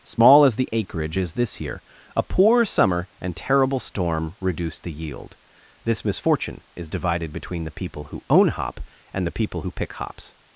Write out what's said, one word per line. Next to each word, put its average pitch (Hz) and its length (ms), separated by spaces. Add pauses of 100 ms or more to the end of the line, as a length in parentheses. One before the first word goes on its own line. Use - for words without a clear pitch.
Small 135 420
as 120 100
the 127 160
acreage 87 480
is 90 160
this 120 260
year, 65 220 (340)
a - 80
poor 226 400
summer 92 440 (120)
and 92 160
terrible 135 440
storm 82 600
reduced 85 440
the 85 80
yield. 71 440 (480)
This 113 220
misfortune - 560 (140)
is 82 120
divided 85 440
between 85 320
the 78 80
people 78 340
who - 240
own 170 200
hop 64 300 (320)
and 95 140
the 85 60
people 95 300
who 85 120
pick - 220
hops. - 420 (200)